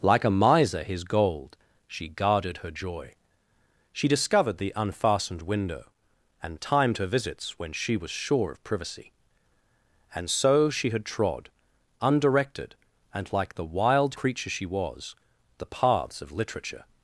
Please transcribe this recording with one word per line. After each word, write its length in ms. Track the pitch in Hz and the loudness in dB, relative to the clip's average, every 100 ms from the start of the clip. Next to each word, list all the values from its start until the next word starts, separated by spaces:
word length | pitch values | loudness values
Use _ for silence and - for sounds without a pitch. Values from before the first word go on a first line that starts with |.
Like 200 | 98 117 | 4 4
a 80 | 117 | 4
miser 520 | 98 110 160 123 90 | 4 6 6 4 0
his 200 | 80 92 | -6 -8
gold, 540 | 87 107 101 78 67 - _ _ _ | -2 2 2 0 -12 -20 _ _ _
she 200 | - 80 | -12 -12
guarded 520 | 80 101 104 95 82 | -2 2 2 0 -8
her 80 | 87 | -12
joy. 460 | 78 95 85 64 _ _ _ _ _ _ _ _ | -8 -8 -10 -12 _ _ _ _ _ _ _ _
She 160 | - 147 | -4 0
discovered 520 | 143 - 208 135 95 | 2 4 2 2 -2
the 140 | 98 | -4
unfastened 680 | 107 107 - 113 101 - 87 | -2 -4 0 2 2 0 -8
window 440 | 85 104 95 69 - _ _ _ _ _ | -4 -2 -2 -6 -14 _ _ _ _ _
and 180 | 82 80 | -10 -10
timed 380 | - 143 131 110 | 0 2 2 0
her 80 | 95 | -2
visits 500 | 123 104 - - - | -2 -2 -10 -12 -10
when 160 | 82 | -10
she 240 | - - 110 | -6 -2 -2
was 140 | 82 | -4
sure 400 | - - 143 92 | -10 0 0 0
of 120 | 65 | -6
privacy; 500 | - 101 - - - _ _ _ _ _ _ _ _ _ _ | -6 -6 -6 -12 -20 _ _ _ _ _ _ _ _ _ _
and 160 | - 87 | -8 -4
so 400 | - 135 143 151 | 2 4 6 4
she 220 | - 123 | 0 -2
had 120 | 110 | -2
trod, 440 | 107 - 101 62 - _ _ _ _ _ | -6 0 0 0 -12 _ _ _ _ _
undirected 760 | 123 147 143 139 135 - - - _ _ _ | 2 4 6 4 0 -8 -12 -14 _ _ _
and 200 | 101 92 | -8 -2
like 220 | 98 92 | -2 -2
the 100 | - | -6
wild 520 | 82 87 113 139 143 | -6 0 4 4 2
creature 340 | - 131 120 98 | 0 -2 -2 -8
she 160 | - | -6
was, 500 | 92 98 85 60 - - _ _ _ _ | -4 -4 -4 -8 -16 -18 _ _ _ _
the 60 | |
paths 560 | - - 127 104 62 - | -12 0 2 2 0 -10
of 120 | 71 | -8
literature. 520 | 80 113 - - - - _ | -6 -4 -6 -10 -14 -20 _